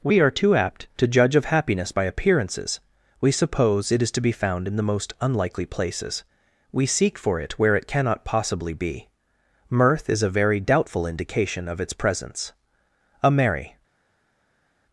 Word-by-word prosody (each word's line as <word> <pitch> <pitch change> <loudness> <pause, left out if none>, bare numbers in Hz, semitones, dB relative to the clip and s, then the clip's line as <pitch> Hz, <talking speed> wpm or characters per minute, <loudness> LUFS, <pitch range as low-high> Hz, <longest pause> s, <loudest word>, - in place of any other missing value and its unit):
We 210 -1 +5
are 145 -5 +6
too 200 +6 +4
apt - - -1
to 125 - +3
judge 125 +3 +5
of 150 - +5
happiness 115 - 0
by 95 - 0
appearances; 150 - 0 0.4
we 135 - +4
suppose 120 -10 +1
it 120 +1 +3
is 120 - +2
to 125 - -1
be 120 -1 +2
found 95 -4 -3
in 100 - -4
the 105 -1 -1
most 105 -1 -3
unlikely 100 -8 -2
places, - - -5 0.5
we 135 +1 0
seek 200 +9 +2
for - - -1
it - - -9
where 110 -1 +5
it 100 - -1
cannot 135 -6 -1
possibly 105 -7 -2
be; 85 +2 -7 0.6
mirth 125 +5 +3
is 110 0 +1
a 100 -2 0
very 105 0 +3
doubtful 90 -3 +1
indication 85 +1 -4
of 85 - -7
its - - -4
presence. - - -3 0.7
A 140 - +6
merry 125 - +1
110 Hz, 170 wpm, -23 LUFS, 95-135 Hz, 0.7 s, are